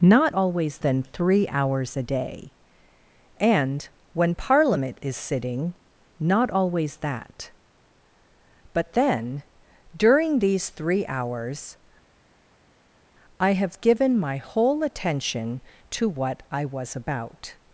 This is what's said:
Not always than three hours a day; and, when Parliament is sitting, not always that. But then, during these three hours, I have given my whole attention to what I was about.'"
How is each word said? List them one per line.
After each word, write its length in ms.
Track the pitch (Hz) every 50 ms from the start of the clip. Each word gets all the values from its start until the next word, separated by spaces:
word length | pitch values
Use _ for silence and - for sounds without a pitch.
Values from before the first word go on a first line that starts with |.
| 175
Not 320 | 180 208 262 320 311 -
always 460 | 190 190 185 175 175 160 151 -
than 240 | - - 143 131 131
three 460 | 131 - - - 175 180 190 208 202
hours 480 | - 131 139 139 135 135 135 131 - -
a 60 | 139
day; 500 | 123 - 139 127 127 - - - - 143 _ _ _ _ _ _ _ _ _ _ _ _ _ _ _ _ _ _
and, 480 | 196 233 226 156 135 135 139 143 - - _ _ _ _
when 240 | _ 165 170 170 175
Parliament 640 | - - - 262 294 311 285 190 139 131 131 - -
is 140 | - 139 127
sitting, 600 | - - - 147 127 120 123 123 127 156 175 175 _ _ _ _ _ _ _ _ -
not 320 | 151 165 190 220 254 233
always 460 | - 196 190 180 175 175 156 151 -
that. 540 | _ - 147 131 113 - - _ - - - - _ _ _ _ _ _ _ _ _ _ _ _ _ _ _ _ _ _ _ _ _ _ - _
But 180 | 165 165 - -
then, 480 | 233 277 285 175 113 113 120 131 143 - _ _ _ _ _ _ _ _ - -
during 440 | 160 208 220 262 302 330 320 302 247
these 280 | 196 196 196 185 -
three 380 | - - - 156 165 180 208 190
hours, 720 | - 135 131 123 120 123 120 117 120 143 - - - - _ _ _ _ _ _ _ _ _ _ _ _ _ _ _ _ _ _ _ _ _ _ _ _ _ _ _ _ _ _ _ - _
I 140 | 185 196
have 300 | 202 185 202 180 - -
given 360 | - 226 233 233 269 262 254 220
my 200 | 170 139 135 135
whole 440 | - - - 220 226 254 294 302
attention 800 | 311 285 _ - - 180 147 143 - - - 120 113 117 120 131 - - - - _ _
to 180 | - - 117 220
what 340 | 165 131 131 131 131 - - _
I 140 | 151 143 147
was 320 | 135 139 131 131 - -
about.'" 580 | 127 117 - 143 123 117 - - _ - - - _ _ _